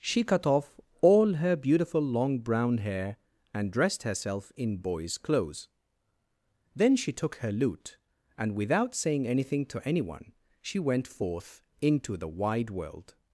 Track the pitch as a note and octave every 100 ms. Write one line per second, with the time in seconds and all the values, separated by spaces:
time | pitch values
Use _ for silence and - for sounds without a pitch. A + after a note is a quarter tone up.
0 | - A#3 A3+ F#3+ D3 C#3 - - _ _
1 | E3+ G#3 G#3+ D#3+ F3 E3+ C3 E3 E3+ D#3+
2 | C#3+ A#2 C3+ C3 A2+ A2+ A#2+ A#2 G2+ F#2+
3 | G2 G#2+ _ _ _ G#2 G2+ G#2 F#3 -
4 | A#2 F#2+ - G2 - - A#2 G2 F#2 E2+
5 | E2+ - - D3 E2 - - _ _ _
6 | _ _ _ _ _ _ _ E3 A#3 C4
7 | - - D#3 - A2 G#2 C3 D#2 - -
8 | _ _ _ - A2 G#2 G#2 F3 B3 -
9 | E3 D3 A#2+ B2+ C3 C#3+ C#3 A#2+ C3+ E3+
10 | F#2 D2 - _ _ _ - G3 C#3+ B2+
11 | B2 - F#2+ E2+ - - _ _ D3 D3+
12 | - F#2 E2 E2+ G#2 A2+ A2+ F#2+ D2+ D#2+
13 | - _ _